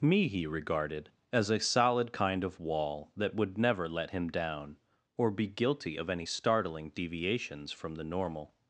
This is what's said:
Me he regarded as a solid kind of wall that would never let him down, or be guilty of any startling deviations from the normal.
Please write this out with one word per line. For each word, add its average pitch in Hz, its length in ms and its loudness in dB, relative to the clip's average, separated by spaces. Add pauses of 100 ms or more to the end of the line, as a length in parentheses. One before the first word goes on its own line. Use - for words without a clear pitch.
Me 175 240 6
he 92 200 -2
regarded 78 640 -2 (200)
as 110 200 4
a 110 80 4
solid 120 520 4
kind 95 320 2
of 90 160 -4
wall 76 560 -2
that 98 200 -2
would 101 240 0
never 110 280 2
let 82 260 -4
him 87 200 -2
down, 76 480 -4 (380)
or 117 160 2
be 101 160 0
guilty 117 480 -2
of 82 120 -4
any 87 200 -2
startling 85 640 0
deviations 85 800 -4
from 80 220 -8
the 80 100 -8
normal. 80 480 -4 (180)